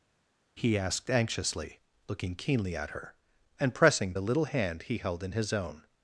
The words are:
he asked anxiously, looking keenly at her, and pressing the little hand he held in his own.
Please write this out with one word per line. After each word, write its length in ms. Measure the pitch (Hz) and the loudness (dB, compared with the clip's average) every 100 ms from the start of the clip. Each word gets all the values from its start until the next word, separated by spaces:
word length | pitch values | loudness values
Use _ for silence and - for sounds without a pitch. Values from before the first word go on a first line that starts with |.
| _ _ _ _ _ - | _ _ _ _ _ -2
he 180 | 120 104 | 2 2
asked 320 | 92 - - | 0 -4 0
anxiously, 680 | 123 110 - - 87 78 - _ _ - | 2 2 -2 -4 -4 -8 -12 _ _ -10
looking 260 | 101 92 | -6 -4
keenly 420 | 87 - 131 95 80 | -4 0 0 0 -4
at 140 | 76 | -6
her, 240 | - - _ _ _ _ - | -8 -12 _ _ _ _ -2
and 160 | 135 - | -2 6
pressing 400 | 160 - 95 | 6 6 -2
the 80 | 92 | 0
little 240 | 98 139 | 0 0
hand 380 | 147 143 92 85 | 0 0 0 -4
he 160 | - 113 | -4 -4
held 220 | 98 87 | -2 -4
in 120 | 92 | -2
his 200 | 107 107 | -2 0
own. 320 | 107 85 76 - _ | -2 -4 -10 -20 _